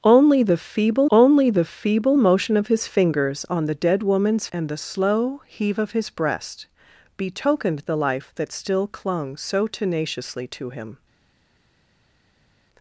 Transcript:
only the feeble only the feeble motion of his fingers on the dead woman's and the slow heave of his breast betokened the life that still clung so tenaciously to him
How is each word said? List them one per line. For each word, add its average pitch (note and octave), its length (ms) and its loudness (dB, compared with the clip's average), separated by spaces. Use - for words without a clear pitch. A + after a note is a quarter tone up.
only C4+ 380 6
the G3 160 2
feeble A3 520 0
only C4 380 6
the F#3 160 2
feeble A3 520 0
motion G3+ 380 4
of G#3 120 0
his A3 200 0
fingers D3 640 0
on E3 160 -2
the D3+ 100 -4
dead F3+ 280 0
woman's G3+ 520 0
and E3 160 -6
the D3+ 80 -6
slow A3+ 680 -4
heave G#3 320 -4
of G#3+ 140 -4
his A3+ 160 -4
breast - 580 -6
betokened G3 640 -4
the D#3+ 180 -6
life C3+ 380 -4
that D#3 160 -6
still G3 360 -4
clung D#3 480 -8
so G3 320 -4
tenaciously D#3+ 800 -6
to B2 220 -12
him A2+ 300 -14